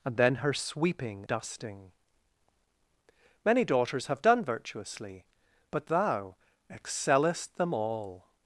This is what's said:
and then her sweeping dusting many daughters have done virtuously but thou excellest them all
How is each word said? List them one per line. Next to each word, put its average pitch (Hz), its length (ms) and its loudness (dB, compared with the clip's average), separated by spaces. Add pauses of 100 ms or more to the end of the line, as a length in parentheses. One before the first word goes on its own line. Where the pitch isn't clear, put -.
and 120 140 -4
then 123 180 6
her 139 180 -2
sweeping 123 720 -4
dusting 101 640 -8 (1500)
many 233 200 4
daughters 123 420 2
have 143 160 -4
done 233 220 6
virtuously 107 800 -8 (460)
but 151 160 -4
thou 139 480 -2 (340)
excellest - 880 0
them 175 180 0
all 107 560 -6 (160)